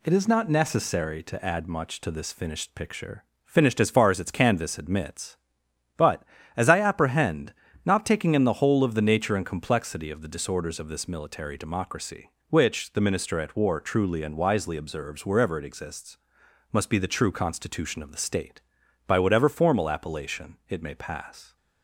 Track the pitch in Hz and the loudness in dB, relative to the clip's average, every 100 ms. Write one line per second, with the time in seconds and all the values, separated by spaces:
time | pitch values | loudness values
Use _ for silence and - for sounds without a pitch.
0 | - 190 202 226 220 151 160 110 - 92 | 2 2 4 2 2 2 2 -2 -2 -2
1 | 80 78 - - 92 85 82 82 80 - | -2 -6 -8 -6 -4 -4 -4 -6 -6 -8
2 | - 80 - - 85 76 - - - - | -6 -6 -8 -6 -6 -6 -10 -10 -12 -10
3 | - 101 _ _ _ - 143 - 110 131 | -12 -14 _ _ _ 4 4 4 4 6
4 | 107 92 87 - 123 90 80 - 76 98 | 6 4 -4 2 4 4 -2 -6 -4 -4
5 | 73 - - - _ _ _ _ _ - | -4 -12 -18 -18 _ _ _ _ _ 2
6 | 160 85 _ - - - 120 180 208 - | 2 2 _ -20 -10 0 4 4 4 2
7 | 139 143 120 76 71 _ _ - 170 208 | 2 2 0 -2 -10 _ _ -8 0 0
8 | - 214 170 147 123 104 139 139 131 110 | 2 2 4 4 4 4 4 4 4 2
9 | 107 110 - 101 90 90 - 120 - 85 | 4 4 2 -2 -2 -8 0 0 0 -8
10 | 78 76 78 82 - 92 85 78 78 80 | -8 -10 -10 -8 -4 -2 -4 -8 -10 -8
11 | - 85 73 - 76 71 78 87 - - | -8 -8 -10 -10 -10 -10 -6 -6 -6 -10
12 | - - - _ _ 160 117 - - - | -10 -14 -18 _ _ 4 4 0 -6 0
13 | 101 92 - 82 78 - 104 78 - 117 | 0 0 -2 -4 -4 -2 0 0 -2 -2
14 | 95 82 76 76 90 107 85 78 76 80 | 0 -2 -6 -2 0 0 -2 -8 -8 -10
15 | 71 73 95 104 113 80 71 - 87 - | -10 -10 0 2 2 -2 -8 -12 -14 -14
16 | - - _ _ _ _ _ 107 - 107 | -18 -20 _ _ _ _ _ -2 2 0
17 | 92 - 107 - 87 - - - 78 - | 0 2 0 2 -4 -4 -10 -8 -6 -8
18 | 73 69 - 92 - - _ _ _ _ | -10 -8 -4 -4 -6 -18 _ _ _ _
19 | - 92 92 110 147 - 170 120 78 76 | 0 2 4 4 2 2 2 2 0 -4
20 | 85 78 69 - - - _ 90 78 71 | -6 -8 -8 -10 -12 -20 _ -8 -8 -12
21 | - 78 - - - _ _ _ | -10 -10 -10 -20 -20 _ _ _